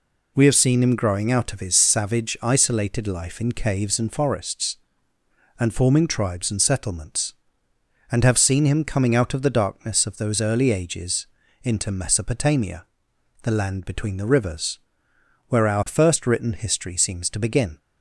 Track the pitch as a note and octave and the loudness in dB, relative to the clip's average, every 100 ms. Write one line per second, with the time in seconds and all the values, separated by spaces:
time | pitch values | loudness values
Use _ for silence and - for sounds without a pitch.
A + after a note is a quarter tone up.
0 | _ _ _ - C#3 C3 C3 B2 B2 A#2 | _ _ _ 6 6 6 2 4 4 2
1 | A2 G2 G#2+ B2 - G#2 F#2+ - - A2+ | 0 0 0 0 -2 -8 -2 2 2 0
2 | G2+ A#2 A2+ - A2+ C3+ - A#2 G#2 - | 0 -2 -4 -6 0 2 2 0 -2 -4
3 | G#2 F2+ F2 - A#2 - A2+ G2 G#2 - | -4 -6 -8 -6 -6 -2 -2 -2 -2 -2
4 | A2 - C#3+ F#2+ - - - - _ _ | -4 -2 -2 -2 -8 -8 -8 -8 _ _
5 | _ _ _ _ _ - A#2 - B2+ D3 | _ _ _ _ _ -4 -4 2 2 4
6 | E3 - G2 F2 - G2+ - C#3 A2 E2+ | 2 -2 -4 -4 -6 -2 0 0 -4 -8
7 | D#2 - - _ _ _ _ _ _ _ | -8 -8 -8 _ _ _ _ _ _ _
8 | _ A#2+ B2 A#2 - C3+ D3 D3+ D3 C#3 | _ 4 4 4 2 4 4 2 0 0
9 | B2+ A#2 A#2+ C3+ C3+ A#2 G2 - A2+ - | 2 2 2 0 0 0 -2 -4 -4 -2
10 | - - G#2+ G#2 G#2+ A2+ C3 G2 F2 F2+ | -2 -4 -4 -2 0 2 2 0 -4 -10
11 | F2+ - - _ _ _ B2 A2 - F#2+ | -6 -6 -8 _ _ _ -4 -2 -2 -6
12 | F2 - G#2 A#2+ D3 D3 F#2+ E2+ - _ | -2 -2 -2 0 2 0 -2 -8 -18 _
13 | _ _ _ _ - A2 G2 F#2+ - G2 | _ _ _ _ -2 -2 -2 -4 -6 -6
14 | G#2+ F#2 G#2 C#3 F#2+ D#2+ - - _ _ | -6 -6 2 2 0 -8 -10 -10 _ _
15 | _ _ _ _ _ A#2+ G#2+ G#2 G2+ - | _ _ _ _ _ 2 2 0 -2 2
16 | D#3+ D3+ B2 A#2 A#2+ G2 G#2+ - F#2 F#2 | 4 4 2 0 0 -4 -4 -6 -6 -2
17 | - F2 F2 G#2 A2+ C#3+ G#2 D2+ _ _ | -2 -2 -6 -4 0 0 -2 -6 _ _